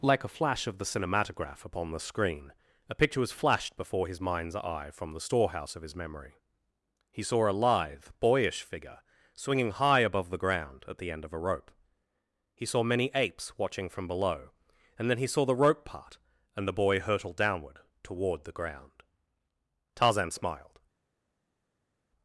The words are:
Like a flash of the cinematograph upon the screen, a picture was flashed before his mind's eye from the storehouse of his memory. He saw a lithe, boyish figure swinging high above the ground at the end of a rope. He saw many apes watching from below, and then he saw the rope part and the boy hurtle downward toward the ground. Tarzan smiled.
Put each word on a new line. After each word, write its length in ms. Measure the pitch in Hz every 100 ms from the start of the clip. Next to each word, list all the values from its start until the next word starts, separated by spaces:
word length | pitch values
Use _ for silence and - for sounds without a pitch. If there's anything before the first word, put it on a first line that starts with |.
Like 200 | 135 135
a 120 | -
flash 300 | - 151 123
of 140 | - 98
the 60 |
cinematograph 760 | - - 90 101 101 92 76 -
upon 280 | - 87 85
the 80 | 80
screen, 540 | - - 98 73 71 - _ _ _
a 60 |
picture 240 | - 151 135
was 120 | 123
flashed 460 | - 151 113 - -
before 300 | - 98 90
his 120 | 87
mind's 360 | 90 87 85
eye 340 | 92 - 78 73
from 220 | - 82
the 80 | 78
storehouse 540 | - 123 101 82 71
of 80 | 82
his 120 | 80
memory. 420 | 82 80 76 69 _ _ _ _ _ _ _ _
He 100 | -
saw 260 | 104 120 107
a 80 |
lithe, 500 | 98 120 107 76 71 - -
boyish 440 | 117 135 101 -
figure 340 | - 82 - 120 _ _ _
swinging 340 | - - 135 117
high 300 | 101 143 135
above 320 | 110 98 87
the 80 | 90
ground 460 | 92 90 73 71 -
at 100 | -
the 140 | 90
end 120 | 78
of 100 | 78
a 60 | 80
rope. 300 | 87 76 - _ _ _ _ _ _ _ _
He 100 | _
saw 180 | 117 127
many 280 | 117 120 131
apes 460 | 135 107 - - -
watching 300 | 98 - 92
from 180 | - 90
below, 420 | 90 95 76 65 _ _ _ _ -
and 120 | 117
then 100 | 120
he 80 | 131
saw 180 | -
the 100 | 135
rope 300 | 127 143 156
part 320 | - - - - _ _ _
and 120 | - 98
the 60 |
boy 260 | 92 98 95
hurtle 340 | 95 101 98
downward 440 | 87 104 92 71 67 _ _
toward 440 | - 90 95 82
the 60 | 73
ground. 520 | - 85 71 67 _ _ _ _ _ _ _ _ _ _
Tarzan 380 | - 120 104 85
smiled. 500 | - 90 73 - _ _ _ _ _ _ _ _ _ _ _ _ _ _ _